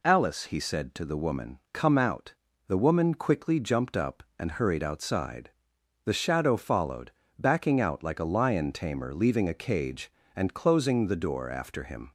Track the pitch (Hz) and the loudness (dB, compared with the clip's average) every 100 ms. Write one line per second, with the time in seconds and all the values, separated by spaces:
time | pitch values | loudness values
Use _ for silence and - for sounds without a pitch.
0 | 170 185 98 - - 78 - 78 67 - | 4 4 4 -2 -6 -6 -2 -4 -4 -8
1 | 80 76 80 69 58 65 _ - 160 139 | -4 -2 -2 -2 -6 -14 _ 0 4 4
2 | 120 71 - _ _ _ - 95 135 170 | 4 -2 -12 _ _ _ -2 2 4 4
3 | 170 160 - 143 - 165 117 120 123 101 | 2 0 2 2 2 -2 2 0 2 -2
4 | 69 - - - 87 - 107 80 76 76 | -4 -6 -20 -8 -6 0 0 0 -2 -6
5 | - 101 73 60 - _ _ _ _ _ | -4 -4 -4 -10 -16 _ _ _ _ _
6 | - 104 - 165 151 110 - 107 76 62 | -4 -2 0 2 2 0 0 0 0 -6
7 | 62 _ _ - 131 160 151 135 98 69 | -12 _ _ -2 0 2 2 2 2 -2
8 | 80 80 82 101 127 95 73 - 85 71 | -6 -4 0 2 2 2 -2 -4 -6 -6
9 | 64 76 117 113 92 - - 92 65 65 | -6 0 2 2 -2 -2 -2 -2 -2 -6
10 | - _ _ - 95 - 170 165 139 123 | -14 _ _ -4 -4 0 2 4 2 0
11 | 101 92 82 65 64 64 - - 69 64 | 0 0 -2 -4 -6 -8 -8 -10 -10 -12
12 | 62 | -12